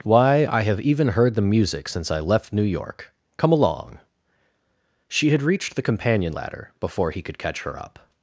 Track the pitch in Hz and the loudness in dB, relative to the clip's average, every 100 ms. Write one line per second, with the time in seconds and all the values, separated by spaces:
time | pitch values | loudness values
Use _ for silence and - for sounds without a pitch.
0 | 104 113 131 143 151 113 107 98 147 147 | 6 6 6 2 2 0 0 0 0 2
1 | 139 107 123 107 98 110 98 73 - 87 | 0 2 2 2 2 2 2 -2 -8 -8
2 | 80 80 78 107 - 101 104 80 - - | -4 -4 0 0 0 -2 -2 -2 -8 -14
3 | - _ _ - 160 160 104 69 - 82 | -20 _ _ -2 2 4 2 0 -12 -18
4 | _ _ _ _ _ _ _ _ _ _ | _ _ _ _ _ _ _ _ _ _
5 | _ - 151 147 143 190 - - 135 110 | _ 0 2 2 2 -2 -2 -4 -2 0
6 | 120 110 85 73 - - - _ 92 - | 2 0 0 -4 -10 -12 -16 _ -6 -2
7 | 85 90 - - 82 - - - - - | -2 -4 -10 -8 -8 -6 -10 -12 -16 -20
8 | _ _ | _ _